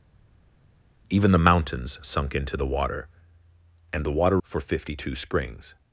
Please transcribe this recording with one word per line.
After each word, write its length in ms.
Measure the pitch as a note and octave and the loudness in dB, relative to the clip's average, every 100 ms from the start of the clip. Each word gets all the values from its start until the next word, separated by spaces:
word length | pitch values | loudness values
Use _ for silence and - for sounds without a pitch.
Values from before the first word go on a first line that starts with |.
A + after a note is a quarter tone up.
| _ _ _ _ _ _ _ _ _ _ _ | _ _ _ _ _ _ _ _ _ _ _
Even 220 | G2 G2+ | 4 6
the 60 | F2+ | 6
mountains 600 | E2+ F2 D2+ B1+ B1 - | 6 4 2 -6 -8 -10
sunk 340 | - - C#2 | -6 -4 -2
into 220 | D2 C#2+ D2 | -4 -4 -4
the 80 | |
water, 440 | C2+ C2+ C#2+ C#2 - _ _ _ _ _ _ _ _ | -2 -2 -2 -4 -10 _ _ _ _ _ _ _ _
and 140 | D#2 D2 | -4 -2
the 40 | |
water 280 | D2 F2+ F#2+ | 2 4 2
for 180 | - D#2 | 0 -8
fifty 340 | - D#2 - | -4 -6 -4
two 220 | C#2+ - B1 | -8 -6 -6
springs. 580 | - E2 A#1+ A#1 - - _ | -2 -4 -4 -12 -18 -20 _